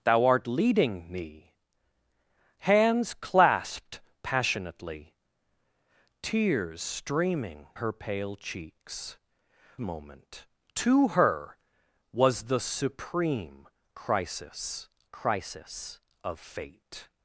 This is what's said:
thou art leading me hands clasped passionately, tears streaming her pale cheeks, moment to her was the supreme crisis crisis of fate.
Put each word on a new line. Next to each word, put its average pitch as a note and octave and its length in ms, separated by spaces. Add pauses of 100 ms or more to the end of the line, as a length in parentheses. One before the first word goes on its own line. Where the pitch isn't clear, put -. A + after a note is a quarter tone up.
thou A#2 220
art B2+ 220
leading B2 640
me D#2 400 (1080)
hands A3 540
clasped - 840 (200)
passionately, F2 960 (1040)
tears B2+ 580
streaming C#3 960
her A2+ 180
pale G2+ 440
cheeks, - 840 (640)
moment D2+ 680 (300)
to C4 320
her A2 500 (540)
was A#2+ 320
the A#2+ 160
supreme A#2+ 1040 (280)
crisis - 960 (220)
crisis - 880 (240)
of F2 140
fate. - 680 (160)